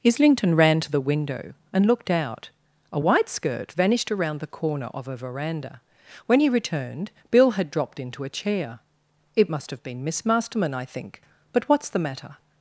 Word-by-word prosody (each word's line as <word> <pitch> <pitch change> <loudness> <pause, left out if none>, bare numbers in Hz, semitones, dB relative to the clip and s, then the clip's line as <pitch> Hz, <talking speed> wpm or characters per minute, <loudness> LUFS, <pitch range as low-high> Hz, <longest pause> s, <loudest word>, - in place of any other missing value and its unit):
Islington 235 - +5
ran 160 0 +7
to 160 - -5
the 145 - +2
window, 145 0 -3 0.2
and 190 +1 +4
looked 235 -1 +2
out. 170 -3 -2 0.4
A - - -2
white 445 +1 +3
skirt - - -5
vanished 220 +6 +2
around 165 -7 -2
the 155 - -8
corner 150 -4 -4
of 135 -1 -9
a 130 -1 -7
veranda. 130 +1 -7 0.5
When 245 +4 +6
he 295 0 +5
returned, 170 - -3 0.2
Bill 255 +2 +8
had 190 -8 -3
dropped 150 -3 -4
into 130 +1 -9
a 135 - -6
chair. 165 - -4 0.5
"It 210 -5 +5
must 155 -3 -6
have 135 -4 -11
been 130 +1 -9
Miss 160 0 -3
Masterman, 225 - +1
I 125 -1 -5
think; 130 - -12 0.3
but 245 -1 0
what's 295 -1 +3
the 200 - -2
matter?" 145 -6 -7
160 Hz, 185 wpm, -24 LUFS, 140-225 Hz, 0.5 s, Bill